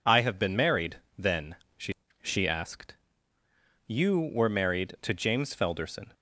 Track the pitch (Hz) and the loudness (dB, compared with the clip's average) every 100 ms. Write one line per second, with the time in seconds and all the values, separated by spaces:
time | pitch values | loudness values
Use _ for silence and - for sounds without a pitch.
0 | 113 117 120 95 101 98 160 113 82 - | 6 6 4 0 0 2 2 2 -2 -10
1 | _ - 98 85 76 - _ _ - - | _ -2 0 0 -4 -16 _ _ -10 -10
2 | _ _ - 101 87 80 - - - - | _ _ -6 -2 0 -2 -6 -12 -18 -20
3 | _ _ _ _ _ _ _ _ - 113 | _ _ _ _ _ _ _ _ -6 -2
4 | 190 185 160 117 113 101 92 90 92 - | 2 0 0 2 2 2 2 0 -4 -6
5 | - 95 110 120 143 - 90 85 80 - | -6 -2 0 0 -4 -2 -2 -2 -8 -10
6 | 104 _ | -16 _